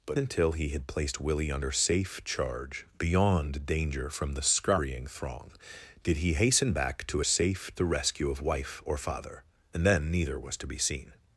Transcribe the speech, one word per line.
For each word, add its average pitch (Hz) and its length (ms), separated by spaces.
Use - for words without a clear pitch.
But 76 140
until 87 360
he 76 160
had 71 180
placed - 340
Willie 76 300
under 67 200
safe - 540
charge, 65 600
beyond 82 720
danger 73 420
from 73 240
the 67 100
scurrying 67 640
throng, - 440
did 82 140
he 80 160
hasten 117 400
back 67 340
to 73 140
safe 90 560
the 90 80
rescue 73 440
of 69 120
wife 73 440
or 76 120
father; - 460
and 85 120
then 78 240
neither 73 300
was - 180
to - 100
be 65 120
seen. - 340